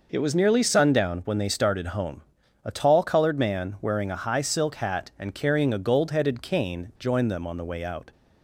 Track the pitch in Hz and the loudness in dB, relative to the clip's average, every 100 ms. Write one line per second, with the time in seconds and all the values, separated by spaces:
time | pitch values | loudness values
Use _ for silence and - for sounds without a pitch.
0 | _ 131 147 165 202 233 233 160 147 123 | _ -2 0 2 4 4 4 4 6 4
1 | 92 87 92 104 101 - 107 95 85 101 | 2 -2 -2 -2 -2 0 0 0 -4 -6
2 | 85 67 _ _ _ _ 113 - 143 156 | -6 -8 _ _ _ _ -12 0 4 4
3 | - 165 160 147 110 95 92 101 107 104 | 4 2 2 0 0 0 -4 -6 -2 -2
4 | 98 92 117 127 143 165 151 - 107 92 | -2 -4 -4 -4 -2 -2 -4 -2 -4 -4
5 | - - 101 - 143 147 143 107 95 131 | -6 -12 -10 -4 0 2 2 0 2 0
6 | 156 151 143 120 - 185 92 87 87 _ | 2 0 0 -2 -2 -2 -2 -6 -10 _
7 | 123 123 120 90 85 85 85 85 85 80 | -2 0 0 0 -4 -6 -6 -6 -6 -8
8 | - _ _ _ | -12 _ _ _